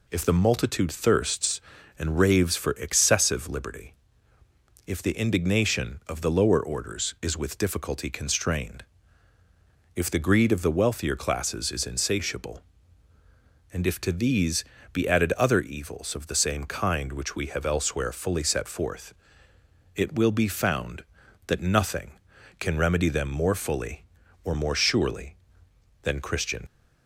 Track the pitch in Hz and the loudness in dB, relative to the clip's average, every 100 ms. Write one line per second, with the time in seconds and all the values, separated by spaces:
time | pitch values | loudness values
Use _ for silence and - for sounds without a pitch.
0 | _ 85 - 87 107 120 127 - 90 - | _ -2 2 4 4 4 0 0 -2 2
1 | 117 90 - - - - - - - - | 4 4 2 -4 -4 -4 -10 -20 -20 -6
2 | 80 78 95 95 85 - 78 - - - | -2 4 6 6 4 0 -2 -4 0 2
3 | - 107 - 64 - 71 62 - - _ | 4 4 4 -2 -4 -8 -8 -12 -18 _
4 | _ _ _ _ _ _ _ _ - 87 | _ _ _ _ _ _ _ _ -8 -4
5 | 92 - 110 101 87 107 107 - 62 69 | -2 0 0 2 4 2 2 0 -4 -10
6 | - 78 82 82 107 87 - 71 57 - | -10 -2 2 4 6 4 2 -6 -8 -6
7 | - - 82 78 73 - 98 - - 69 | -6 -4 -6 -4 -6 -4 -4 -4 -6 -6
8 | 71 - 69 - - 78 57 - - _ | -6 -6 -4 -2 0 -2 -4 -14 -20 _
9 | _ _ _ _ _ _ _ _ _ - | _ _ _ _ _ _ _ _ _ -6
10 | 87 82 78 104 113 98 90 80 113 117 | -2 -2 4 4 4 4 2 4 2 2
11 | 78 64 - 62 - 57 - 64 60 62 | -4 -4 -2 -2 -4 -6 -6 -6 -6 -4
12 | - 101 - - - - _ _ _ _ | -2 -2 -2 -8 -12 -16 _ _ _ _
13 | _ _ _ _ _ _ _ 90 90 - | _ _ _ _ _ _ _ -2 0 0
14 | - 87 123 120 82 - - - - 90 | -2 0 2 4 2 0 -6 -20 -6 -4
15 | 85 90 85 - 127 107 67 71 73 - | 2 4 2 2 4 4 0 -10 -10 -12
16 | - - 73 69 76 73 73 - 98 80 | -10 -10 -4 0 0 -2 -6 -2 0 0
17 | 69 69 67 - 69 71 76 76 - - | -2 -6 -6 -6 -4 -4 -2 0 -2 -2
18 | 62 - 92 85 73 - - - 76 - | -4 -4 -2 -2 0 -2 -4 -6 -6 -6
19 | - - _ _ - _ _ _ _ - | -16 -20 _ _ -20 _ _ _ _ -2
20 | 90 - 113 107 110 - 101 71 60 62 | -2 4 2 4 0 2 0 0 -6 -12
21 | - - - _ - 78 90 104 98 - | -16 -20 -20 _ -4 -2 4 2 2 -4
22 | - - _ - - _ - 78 82 87 | -8 -20 _ -20 -20 _ -2 2 2 4
23 | 85 73 71 71 85 101 - 69 60 - | 2 0 -2 0 0 0 -2 -4 -4 -10
24 | _ _ _ _ 95 78 73 73 - 107 | _ _ _ _ -6 -2 -2 0 2 2
25 | 69 52 71 - _ _ - _ _ _ | 0 -2 -12 -18 _ _ -20 _ _ _
26 | - 71 - 82 - 58 - _ _ _ | -4 -4 -4 -4 -4 -8 -12 _ _ _